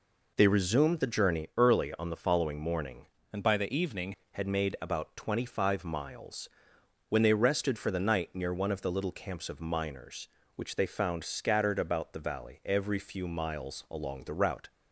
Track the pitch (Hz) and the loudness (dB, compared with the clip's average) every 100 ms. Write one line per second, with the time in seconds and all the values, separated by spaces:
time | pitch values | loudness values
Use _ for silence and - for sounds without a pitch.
0 | _ _ _ - 104 101 90 113 156 170 | _ _ _ 6 6 6 2 4 4 2
1 | 127 110 95 82 76 - 123 104 73 - | -2 2 2 2 -4 4 6 6 2 -4
2 | 85 82 95 87 78 73 82 85 69 60 | -6 -2 2 2 2 -2 -2 -2 -4 -10
3 | - _ _ 104 110 104 101 139 175 104 | -20 _ _ -2 2 2 0 -2 -2 -4
4 | 92 104 _ - 98 98 98 - 90 85 | -6 -8 _ -6 -2 0 0 -2 -4 -4
5 | 78 - - 107 127 - 98 98 85 76 | -4 -8 -2 -2 -2 0 0 0 -2 -6
6 | 69 123 - - - _ _ _ _ _ | -6 -12 -14 -14 -14 _ _ _ _ _
7 | _ 110 110 107 120 151 - 113 110 92 | _ 4 6 6 4 2 -2 -2 -2 0
8 | 101 104 82 95 90 90 98 98 92 92 | 2 0 -2 -4 -4 0 -2 0 -2 -2
9 | 95 - - 90 - 76 82 82 80 67 | -4 -6 -10 -8 -8 -6 -2 -2 -2 -8
10 | 58 - - _ _ - - - 98 - | -14 -16 -16 _ _ -10 -6 0 0 0
11 | 95 85 - - - 107 104 98 87 85 | 0 0 -4 -4 0 2 2 0 0 -2
12 | 80 - 76 69 60 67 - 98 98 101 | -2 -6 -6 -6 -10 -10 0 0 2 -4
13 | - 95 87 82 80 76 67 - - 80 | -4 -6 -4 -2 -4 -4 -6 -10 -10 -6
14 | 71 71 76 80 95 65 - _ _ | -4 -6 -8 0 0 0 -12 _ _